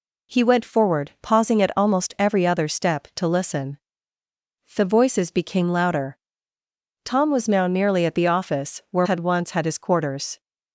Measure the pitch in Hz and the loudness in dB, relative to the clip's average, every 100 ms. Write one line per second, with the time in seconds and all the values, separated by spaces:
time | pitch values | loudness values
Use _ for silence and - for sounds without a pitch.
0 | _ _ _ 247 233 247 - 226 208 156 | _ _ _ 0 4 2 2 0 2 0
1 | 143 _ - 220 226 220 190 - 208 190 | -4 _ 0 0 2 2 2 2 0 0
2 | - - 202 202 175 170 151 - 180 151 | -4 -2 0 2 2 0 -2 -2 -2 -2
3 | - - 170 175 185 147 135 143 _ _ | -8 -4 0 0 -2 -6 -6 -12 _ _
4 | _ _ _ _ _ _ _ - 190 220 | _ _ _ _ _ _ _ -2 2 4
5 | 254 - 175 175 - 185 175 175 175 156 | 2 0 -2 -2 -2 -2 0 0 0 0
6 | 135 - _ _ _ _ _ _ _ _ | -4 -10 _ _ _ _ _ _ _ _
7 | - 254 302 269 220 196 180 185 202 190 | -4 0 2 0 2 0 2 0 2 2
8 | 165 175 170 175 - 143 143 - _ 180 | 0 0 0 0 -2 -6 -4 -10 _ -2
9 | 180 175 175 180 170 175 160 - - 175 | 0 0 0 -2 -2 -4 -4 -6 -2 0
10 | 151 139 - - _ _ _ | 0 -6 -10 -12 _ _ _